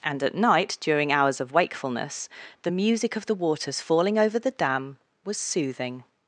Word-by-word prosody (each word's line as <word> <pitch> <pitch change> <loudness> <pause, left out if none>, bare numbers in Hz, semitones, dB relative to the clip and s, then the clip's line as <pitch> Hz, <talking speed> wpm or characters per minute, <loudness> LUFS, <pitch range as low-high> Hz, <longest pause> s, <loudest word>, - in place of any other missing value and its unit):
And 145 -3 -2
at 135 - 0
night, 225 +7 +4
during 150 -2 +2
hours 140 -2 +3
of 135 -1 -6
wakefulness, 135 -7 -1 0.4
the 175 - -1
music 220 +5 +1
of 220 - -6
the 220 - +1
waters 155 -6 -2
falling 175 +6 +2
over 215 +2 +3
the 260 +3 -2
dam 135 - -2 0.3
was 205 +1 -5
soothing. 125 -2 -3
155 Hz, 170 wpm, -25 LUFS, 135-210 Hz, 0.4 s, night